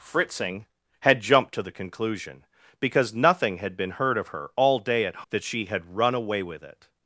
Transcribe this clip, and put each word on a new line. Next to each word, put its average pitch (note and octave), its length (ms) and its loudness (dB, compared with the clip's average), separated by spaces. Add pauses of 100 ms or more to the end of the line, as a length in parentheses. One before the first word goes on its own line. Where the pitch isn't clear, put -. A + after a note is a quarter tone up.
Fritzing A2 640 -4 (360)
had C3 200 6
jumped A#2+ 320 4
to A#2 80 -4
the F#2 100 -8
conclusion, F#2+ 760 -8 (320)
because B2+ 340 0
nothing B2 440 2
had F#2 200 -8
been F#2 140 -4
heard C3 260 -2
of G2 120 -4
her D2 260 -10
all C3+ 240 4
day A#2 260 0
at - 240 -8
that G#2 140 -2
she A2+ 220 -6
had F2 300 -6
run B2 200 2
away G#2 260 -2
with D#2+ 220 -10
it. - 240 -20 (180)